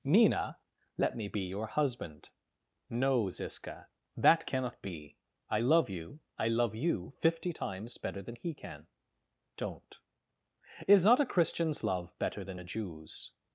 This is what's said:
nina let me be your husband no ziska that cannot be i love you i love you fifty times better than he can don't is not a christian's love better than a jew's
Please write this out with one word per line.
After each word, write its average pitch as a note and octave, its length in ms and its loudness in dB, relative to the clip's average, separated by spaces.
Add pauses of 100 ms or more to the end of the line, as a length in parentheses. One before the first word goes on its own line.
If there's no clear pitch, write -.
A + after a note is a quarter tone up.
nina C#3 540 4 (400)
let D3+ 180 0
me A2 120 -4
be G2 140 -2
your F#2+ 260 -2
husband G#2 640 -2 (580)
no B2 400 2
ziska - 580 -8 (300)
that D3+ 300 4
cannot C3 340 -4
be D#2 360 -8 (320)
i G#2+ 100 0
love C3 300 2
you F#2+ 300 -6 (200)
i A2+ 80 0
love A2+ 260 0
you A2+ 460 -2
fifty E3+ 340 0
times G#2+ 460 -6
better G2 260 -4
than A#2 140 -8
he E3 180 -4
can D#2 320 -10 (720)
don't F2+ 400 -6 (880)
is F#3+ 160 8
not A3+ 160 6
a C#4+ 60 2
christian's - 580 2
love F#2 340 -2
better G#2 280 -2
than F#2 160 -6
a F2+ 60 -8
jew's E2+ 680 -6 (240)